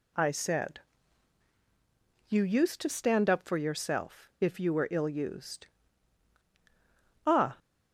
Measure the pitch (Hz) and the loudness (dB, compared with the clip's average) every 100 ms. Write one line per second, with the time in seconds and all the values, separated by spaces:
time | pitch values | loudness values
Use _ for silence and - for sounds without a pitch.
0 | _ - 156 143 - 160 - - _ _ | _ 0 0 0 -2 -2 -2 -10 _ _
1 | _ _ _ _ _ _ _ _ _ _ | _ _ _ _ _ _ _ _ _ _
2 | _ _ _ 208 190 226 349 - 311 - | _ _ _ 0 2 2 2 0 -6 -2
3 | 240 226 202 185 - 170 151 151 - 135 | 0 2 4 2 0 -2 -2 -4 -2 -4
4 | 85 - - _ 180 - 180 156 135 170 | -4 -16 -20 _ -4 0 -2 0 0 -2
5 | 151 147 143 - - - - _ _ _ | -2 -2 -6 -6 -14 -16 -18 _ _ _
6 | _ _ _ _ _ _ _ _ _ _ | _ _ _ _ _ _ _ _ _ _
7 | _ _ - 320 139 - _ _ _ | _ _ 2 4 2 -4 _ _ _